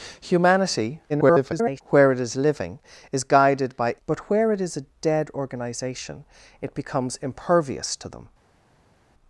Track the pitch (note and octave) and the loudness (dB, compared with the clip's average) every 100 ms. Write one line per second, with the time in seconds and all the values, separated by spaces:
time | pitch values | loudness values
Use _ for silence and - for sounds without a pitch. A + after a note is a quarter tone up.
0 | - - - F3 F3+ F#3+ F#3+ - A2 D#3 | -20 -20 -2 2 4 4 0 -2 -4 -6
1 | _ D3 C#3 E3 C3 - A#3 C#3 - C#3+ | _ 2 4 4 2 -4 -4 -4 2 4
2 | C#3 B2+ A#2+ B2+ D3 D3 F2 A2 _ - | 6 4 -2 0 0 0 -8 -10 _ -20
3 | - C#3 B2+ C#3 C#3 C3+ C3 - A#2 - | -8 -8 4 6 6 4 -2 -2 -4 -4
4 | - D3+ - G#3 A3+ G#3 F3+ D#3 C#3 _ | -6 -6 -2 0 0 -2 -4 -8 -12 _
5 | D#3+ D#3 D3 C#3 C3+ B2 A#2+ A#2 B2+ B2+ | -2 0 -2 -6 -8 -8 -8 -8 -8 -10
6 | - D3 - _ - _ - - - C#3 | -14 -16 -18 _ -20 _ -10 -10 -6 -4
7 | B2+ - C#3 - - F3 C#3 D#2 - - | -4 -6 -10 -10 0 0 0 -8 -8 -10
8 | - A#1+ - _ _ _ _ _ _ _ | -12 -16 -20 _ _ _ _ _ _ _
9 | _ _ | _ _